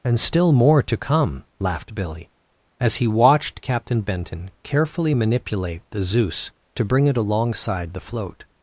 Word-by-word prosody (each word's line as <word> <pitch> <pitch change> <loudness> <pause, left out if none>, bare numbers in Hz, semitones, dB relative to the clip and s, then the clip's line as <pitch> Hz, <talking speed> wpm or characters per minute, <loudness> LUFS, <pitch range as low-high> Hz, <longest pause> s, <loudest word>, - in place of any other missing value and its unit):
And 120 -2 +1
still 170 +7 +4
more 145 +2 +6
to 115 - -3
come," 140 - -1 0.2
laughed - - -5
Billy, 85 -5 -8 0.5
as 120 -2 +4
he 125 - +1
watched 125 +7 +3
Captain 120 -1 -2
Benton 90 -3 -7
carefully 155 +2 -1
manipulate 110 - -2
the 100 -3 -4
Zeus 100 -1 +1 0.2
to 115 - -1
bring 130 +7 +2
it 140 -3 +1
alongside 105 -5 0
the 95 - -8
float. 110 -4 -9
115 Hz, 155 wpm, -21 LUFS, 95-130 Hz, 0.5 s, more